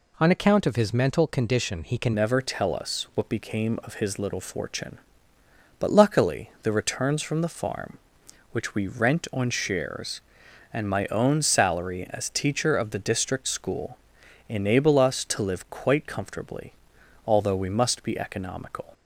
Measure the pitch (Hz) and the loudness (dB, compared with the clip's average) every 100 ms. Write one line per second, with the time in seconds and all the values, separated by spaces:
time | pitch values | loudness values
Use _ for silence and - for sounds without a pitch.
0 | _ _ 160 - 208 208 160 120 107 120 | _ _ 4 6 6 6 4 0 0 2
1 | 135 170 160 - 113 123 - 87 78 123 | 2 2 2 2 2 0 0 -6 -4 -2
2 | 120 104 110 127 131 - 98 69 - - | 0 2 2 2 -2 -2 0 0 -4 -6
3 | - - - 113 - 110 110 117 - - | -4 -4 -2 -4 -4 -2 -2 -2 -6 -4
4 | 101 98 98 92 - - 95 - - - | -4 -2 -4 -4 -8 -8 -6 -8 -10 -14
5 | _ _ _ _ _ _ _ _ - 202 | _ _ _ _ _ _ _ _ 4 6
6 | 208 - 92 67 - - 113 107 - - | 6 6 2 -2 -12 -6 -2 0 -2 -2
7 | 131 151 - 156 165 - - - - - | -2 -2 -2 -2 -4 -4 -6 -6 -10 -16
8 | _ _ - _ _ 117 - 107 95 - | _ _ -20 _ _ -6 -4 -4 -4 2
9 | 113 156 - 131 123 - - 92 71 - | 2 2 -2 -2 -2 -2 -2 -4 -4 -8
10 | - - _ _ - - - 117 101 98 | -10 -12 _ _ -20 -20 -10 -6 -2 -2
11 | 101 104 127 156 147 - 98 85 90 90 | -2 2 2 2 2 4 4 2 -4 -6
12 | - - - - 143 - 156 113 110 104 | -8 -8 -4 -2 -2 0 0 0 -2 -4
13 | 107 113 - - - - - 90 - - | -2 -2 0 -4 -4 -6 -4 -6 -6 -14
14 | _ _ - - - 110 101 123 151 143 | _ _ -20 -20 -6 -2 4 4 6 6
15 | 131 - - - 98 92 - - - 147 | 4 0 -8 -4 -4 -4 -8 -4 2 2
16 | - - 95 - - - - _ _ _ | 0 -8 -8 -10 -10 -12 -12 _ _ _
17 | - - - 107 101 95 92 104 123 - | -20 -12 2 2 4 0 0 0 0 0
18 | - 110 107 - 92 87 - - - - | -4 -4 -6 -6 -8 -10 -10 -12 -14 -20